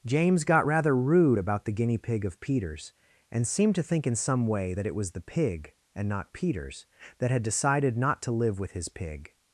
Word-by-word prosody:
James 165 Hz, +7 st, +3 dB
got 160 Hz, -1 st, +5 dB
rather 155 Hz, -1 st, +3 dB
rude 135 Hz, -, +5 dB
about 105 Hz, +1 st, -2 dB
the 110 Hz, -, -3 dB
guinea 115 Hz, +1 st, 0 dB
pig 110 Hz, -3 st, -4 dB
of 90 Hz, -4 st, -7 dB
Peters, 90 Hz, -, -4 dB, 0.4 s
and 115 Hz, 0 st, -1 dB
seemed 205 Hz, 0 st, +3 dB
to 170 Hz, -, 0 dB
think 160 Hz, -1 st, -1 dB
in 120 Hz, -3 st, 0 dB
some 125 Hz, +1 st, +1 dB
way 95 Hz, -4 st, -2 dB
that 100 Hz, +3 st, -4 dB
it 110 Hz, -, -5 dB
was 105 Hz, -4 st, -4 dB
the 95 Hz, -, -11 dB
pig, 85 Hz, -, -3 dB, 0.2 s
and 105 Hz, +1 st, -4 dB
not 100 Hz, -2 st, -6 dB
Peters, 155 Hz, -, -5 dB, 0.3 s
that 125 Hz, 0 st, 0 dB
had 130 Hz, -3 st, +1 dB
decided 140 Hz, +3 st, +2 dB
not 135 Hz, +5 st, +1 dB
to 125 Hz, -, -4 dB
live 115 Hz, -4 st, 0 dB
with 95 Hz, -2 st, -6 dB
his 90 Hz, -, -7 dB
pig. 75 Hz, -2 st, -12 dB
115 Hz, 215 wpm, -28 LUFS, 100-145 Hz, 0.4 s, got